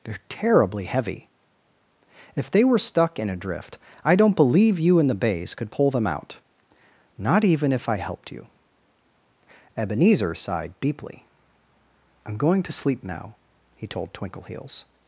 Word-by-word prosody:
They're - - -10
terribly 105 - +2
heavy. 115 -1 -5 1.1
If - - -5
they 205 +4 +5
were 255 -2 +5
stuck 170 -7 0
in 110 -1 -3
a 95 - -5
drift 90 -2 -9 0.3
I 160 +4 +5
don't 215 0 +5
believe 175 - +5
you 175 +2 +5
and 145 -4 +3
the - - 0
bays 95 -4 -1
could 115 -4 -9
pull 140 -1 +2
them 120 -5 -1
out 75 -6 -6 0.8
not 170 - +2
even 155 -8 +3
if 125 -1 -4
I 110 - 0
helped 100 - -9
you." - - -15 1.3
Ebenezer - - +2
sighed 85 +1 -3
deeply. 145 +2 -6 1.0
"I'm 105 -1 -9
going 175 - +2
to - - -5
sleep 135 -4 -1
now," 90 -4 -11 0.4
he - - -12
told - - -9
Twinkleheels. - - -11
135 Hz, 150 wpm, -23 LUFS, -, 1.3 s, they